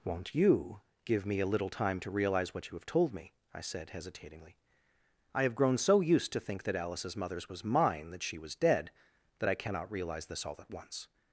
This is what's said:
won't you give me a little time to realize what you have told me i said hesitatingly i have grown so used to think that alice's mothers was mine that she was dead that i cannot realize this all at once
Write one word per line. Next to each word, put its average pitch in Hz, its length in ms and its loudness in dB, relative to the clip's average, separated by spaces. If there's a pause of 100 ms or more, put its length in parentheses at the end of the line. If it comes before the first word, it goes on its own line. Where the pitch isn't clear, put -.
won't 87 300 -6
you 147 480 4 (240)
give 104 200 0
me 101 140 0
a 98 60 2
little 98 240 0
time 95 300 -2
to 95 100 -8
realize 95 440 2
what 87 160 -8
you - 60 -10
have 85 100 -10
told 165 280 2
me 82 200 -14 (200)
i 85 80 -10
said 82 300 -8
hesitatingly 82 680 -14 (760)
i 135 100 2
have 123 120 2
grown 131 220 6
so 196 240 6
used 160 320 4
to 117 60 -2
think 98 240 -6
that 98 120 0
alice's 87 400 -4
mothers 90 320 -4
was 90 160 -12
mine 104 480 2
that 90 120 -10
she - 140 -6
was 78 180 -12
dead 147 360 2 (480)
that 107 100 2
i 95 80 2
cannot 92 360 -6
realize 82 360 -6
this - 180 -8
all 76 140 -8
at - 120 -20
once - 360 -12 (260)